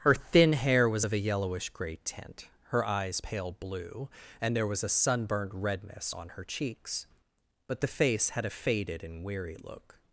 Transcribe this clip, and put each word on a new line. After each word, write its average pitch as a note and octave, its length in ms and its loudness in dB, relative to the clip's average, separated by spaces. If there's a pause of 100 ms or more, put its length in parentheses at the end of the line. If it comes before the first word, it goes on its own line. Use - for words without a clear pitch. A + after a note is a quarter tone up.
Her C#3 140 8
thin E3 380 6
hair B2+ 360 4
was A2 160 2
of G#2+ 100 0
a A2 60 2
yellowish G2 520 0
grey E2 340 -6
tint, - 440 -12 (200)
her A#2 160 2
eyes G2+ 360 -2
pale F#2 340 -4
blue, F#2+ 580 -8 (320)
and A#2 120 0
there A2+ 120 2
was G#2 180 -2
a G#2 60 -2
sunburnt G#2 640 0
redness G2 600 -4
on E2+ 180 -10
her G2 140 -12
cheeks, - 640 -6 (640)
but B2+ 120 -4
the - 60 0
face B2 440 2
had A2+ 140 -4
a G#2 60 -4
faded F#2+ 540 -2
and E2 200 -10
weary F#2 380 -6
look. - 380 -16 (120)